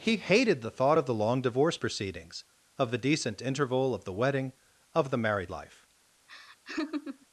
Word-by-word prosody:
He 225 0 +2
hated 200 - +4
the 110 - -6
thought 140 +5 +4
of 160 - +4
the 125 - -2
long 115 +4 +1
divorce 135 +6 +2
proceedings, 95 -7 -6 0.3
of 135 -4 0
the 125 - -2
decent 130 -7 0
interval, 130 -1 0
of - - -13
the 95 - -8
wedding, 130 +4 0 0.4
of 160 -5 +2
the 135 - -1
married 105 -5 -1
life. - - -14
130 Hz, 165 wpm, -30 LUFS, 115-140 Hz, 0.4 s, hated